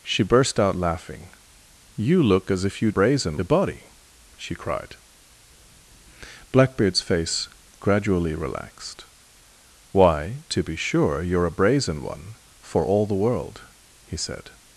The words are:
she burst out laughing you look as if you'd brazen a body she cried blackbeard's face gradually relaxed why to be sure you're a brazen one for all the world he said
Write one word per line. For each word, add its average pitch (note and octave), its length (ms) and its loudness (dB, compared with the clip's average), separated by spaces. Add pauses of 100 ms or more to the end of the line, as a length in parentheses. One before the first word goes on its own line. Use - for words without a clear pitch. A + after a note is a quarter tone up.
she - 200 -2
burst A#2+ 360 2
out G2 160 2
laughing E2+ 540 -4 (640)
you D3+ 280 2
look F#2+ 260 2
as F#2+ 160 0
if - 160 -4
you'd G#2+ 160 0
brazen G2 460 0
a F2+ 100 -4
body D3 400 -2 (460)
she - 180 -10
cried - 400 -8 (1600)
blackbeard's B2 480 4
face - 480 -2 (320)
gradually G2 540 2
relaxed - 720 -10 (840)
why F#2 580 4
to - 140 -2
be D#2+ 140 -6
sure F2+ 460 0
you're F2 260 0
a D#2+ 80 -6
brazen F#2+ 460 0
one D#2+ 340 -12 (240)
for - 240 -2
all G#2 200 2
the G2 160 -2
world G#2+ 420 -4 (420)
he - 120 -10
said - 360 -10 (240)